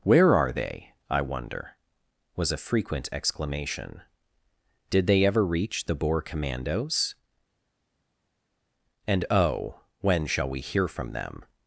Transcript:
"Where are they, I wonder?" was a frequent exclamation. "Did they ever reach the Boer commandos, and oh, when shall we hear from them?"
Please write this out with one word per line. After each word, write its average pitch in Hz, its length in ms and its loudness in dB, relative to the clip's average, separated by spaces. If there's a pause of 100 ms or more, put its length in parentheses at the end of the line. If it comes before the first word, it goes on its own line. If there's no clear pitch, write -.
"Where 147 320 8
are 67 160 4
they, 50 420 -6 (160)
I 71 100 2
wonder?" 60 520 -6 (600)
was 80 200 -2
a 73 100 -8
frequent 95 480 -2
exclamation. 71 920 -6 (880)
"Did 92 180 4
they 98 180 6
ever 101 200 4
reach 85 420 -2
the 82 80 -2
Boer 78 260 0
commandos, 76 920 -4 (1900)
and 95 240 0
oh, 71 520 0 (180)
when 87 260 0
shall 71 220 -2
we 67 140 -6
hear 95 260 0
from 58 240 -8
them?" 50 320 -8 (240)